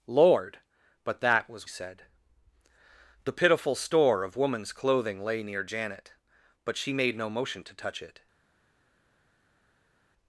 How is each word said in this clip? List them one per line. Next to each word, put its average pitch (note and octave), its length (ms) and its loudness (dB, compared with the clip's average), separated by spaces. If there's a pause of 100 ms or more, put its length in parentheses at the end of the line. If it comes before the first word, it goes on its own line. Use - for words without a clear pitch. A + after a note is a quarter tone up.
Lord! B2+ 520 4 (440)
but A2 180 -4
that A#2 280 2
was A2 180 -16
said." F#2 380 -14 (1200)
The C3 80 -4
pitiful D#3+ 420 2
store B2+ 480 4
of F#2+ 120 -8
woman's B2 360 -2
clothing A2+ 500 -2
lay A2 220 -4
near G2+ 200 -8
Janet, G#2 500 -8 (520)
but A2+ 120 -6
she - 140 -6
made B2+ 240 0
no A2 140 -6
motion A2 360 -6
to - 100 -20
touch - 260 -8
it. E2 200 -18 (2000)